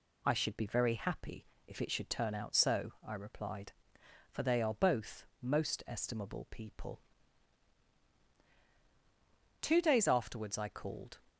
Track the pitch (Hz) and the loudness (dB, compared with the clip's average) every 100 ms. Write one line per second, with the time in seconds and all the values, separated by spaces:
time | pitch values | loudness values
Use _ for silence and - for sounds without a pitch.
0 | _ _ - 120 - - 107 123 120 113 | _ _ 0 2 -2 -2 0 4 4 2
1 | - - - 90 - _ - - - - | -2 -4 -8 -10 -16 _ -16 -6 -4 -4
2 | - - 113 104 107 - 139 107 104 - | -4 -2 -2 -2 0 2 4 2 -2 -10
3 | - 104 101 - 104 101 98 _ _ - | -8 -8 -8 -6 -6 -6 -10 _ _ -20
4 | - - _ - 127 123 110 110 190 123 | -20 -20 _ -4 0 2 2 4 4 4
5 | 101 - - _ 127 151 151 - - - | 0 -14 -20 _ 0 0 0 -4 -6 -6
6 | - 113 101 113 - - 110 - 107 107 | -4 -4 -4 -6 -8 -10 -10 -8 -8 -8
7 | _ _ _ _ _ _ _ _ _ _ | _ _ _ _ _ _ _ _ _ _
8 | _ _ _ _ _ _ _ _ _ _ | _ _ _ _ _ _ _ _ _ _
9 | _ _ _ _ _ _ - 339 339 254 | _ _ _ _ _ _ 4 4 6 6
10 | 190 127 - 113 107 - 104 - 101 107 | 6 4 2 -6 -4 -4 -6 -6 -6 -6
11 | 110 - _ | -10 -16 _